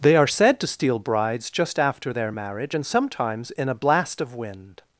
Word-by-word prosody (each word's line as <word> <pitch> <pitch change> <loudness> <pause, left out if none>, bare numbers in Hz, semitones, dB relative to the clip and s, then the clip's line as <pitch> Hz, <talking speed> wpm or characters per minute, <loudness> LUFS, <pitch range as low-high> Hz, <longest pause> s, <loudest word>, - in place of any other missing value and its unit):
They 150 +2 +7
are 145 -3 +7
said 225 - +5
to - - -2
steal 130 -6 0
brides 110 +2 -2
just 170 0 -1
after 140 -2 0
their 115 -3 -3
marriage, 110 +8 -7
and 150 -3 -2
sometimes 120 - -2
in 135 -3 -4
a - - -1
blast 150 +10 +1
of 135 -6 -5
wind. 100 -5 -12
125 Hz, 205 wpm, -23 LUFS, 110-150 Hz, -, They